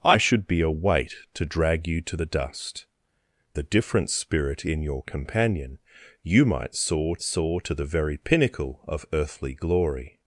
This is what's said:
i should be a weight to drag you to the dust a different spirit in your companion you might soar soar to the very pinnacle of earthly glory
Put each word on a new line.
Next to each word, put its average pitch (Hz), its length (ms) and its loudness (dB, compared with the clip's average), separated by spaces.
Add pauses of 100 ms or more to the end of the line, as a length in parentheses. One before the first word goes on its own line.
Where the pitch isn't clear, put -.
i 170 140 8
should 110 300 2
be 85 140 2
a 80 100 2
weight 78 420 0 (220)
to 87 100 -4
drag 80 420 0
you 82 140 -2
to - 160 -8
the 82 80 -2
dust - 640 -6 (720)
a 76 120 -6
different - 420 2
spirit 71 540 -2
in 78 160 0
your 71 220 -4
companion 73 760 -2 (440)
you 123 220 6
might 69 300 0
soar 80 460 0
soar 85 400 -2
to - 140 -4
the 73 100 -4
very 76 320 0
pinnacle 117 720 0
of 78 240 -6
earthly 71 440 -4
glory 82 720 -2